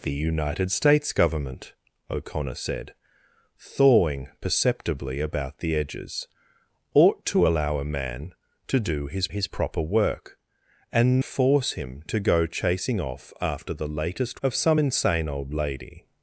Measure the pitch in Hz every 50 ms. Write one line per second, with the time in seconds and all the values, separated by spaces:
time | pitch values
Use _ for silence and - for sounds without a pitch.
0 | - 71 71 71 78 80 80 78 76 73 73 - 92 92 - - - 143 147 151
1 | - - - - 90 78 80 76 71 67 64 - - - _ _ _ _ _ _
2 | _ - - 73 - - - 78 71 67 64 - - - 71 60 57 - - _
3 | _ _ _ _ _ _ _ _ _ _ _ _ - - - - 135 139 123 107
4 | 87 78 71 69 67 - _ _ - - - - - 127 120 - - 87 76 67
5 | 76 67 65 69 78 78 - 76 69 67 - _ - 82 78 76 76 71 - 52
6 | 50 50 - - - _ _ _ _ _ _ _ _ _ _ _ _ _ _ 143
7 | 165 196 - - _ - - 95 87 82 82 78 76 73 76 71 71 73 73 71
8 | 65 64 60 64 73 92 - _ _ _ _ _ _ - - 127 107 92 78 73
9 | 73 69 80 95 - - - 104 95 - - - 85 71 - 85 80 80 95 110
10 | 104 82 - - _ - - _ _ _ _ _ _ _ _ _ _ _ - 120
11 | 120 127 127 131 127 - - - 127 131 143 143 127 - - - 71 64 64 73
12 | 78 - - 110 98 107 87 85 82 80 - - - 90 92 92 - - 120 98
13 | 76 67 62 65 - - - - 92 80 73 67 - - 82 76 78 76 76 76
14 | 78 104 - - 127 - - - - 135 - - - 165 156 156 147 139 - -
15 | - 98 85 85 80 76 71 71 69 67 73 76 76 73 69 65 64 - - 90
16 | _ _ _ _